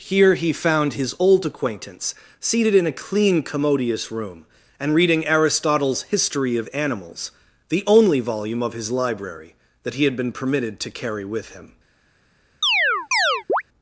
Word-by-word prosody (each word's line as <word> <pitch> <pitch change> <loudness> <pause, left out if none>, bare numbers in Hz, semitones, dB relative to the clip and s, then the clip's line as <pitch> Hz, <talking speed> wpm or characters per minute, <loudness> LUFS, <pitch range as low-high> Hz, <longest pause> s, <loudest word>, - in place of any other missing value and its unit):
Here 195 0 +5
he 170 -2 -1
found 155 -2 0
his 135 -3 -4
old 190 0 +5
acquaintance 120 -9 -5 0.3
seated 225 -2 +1
in 190 -3 +5
a 155 - -4
clean 195 -5 +1
commodious 140 -6 -2
room 100 -8 -9 0.3
and 145 +2 -1
reading 165 -1 +3
Aristotle's 150 -3 +2
"History 140 -11 0
of 115 -1 -5
Animals," 130 - -5 0.4
the 175 +5 -1
only 205 - +6
volume 115 0 -5
of 120 - -3
his 115 -1 -7
library 120 -6 -5 0.3
that 120 - -7
he 145 - +2
had 135 -3 +1
been 125 -1 -4
permitted 130 -6 -4
to - - -5
carry 105 -5 -7
with 110 +3 -7
him. - - -20
140 Hz, 145 wpm, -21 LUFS, 115-165 Hz, 0.4 s, only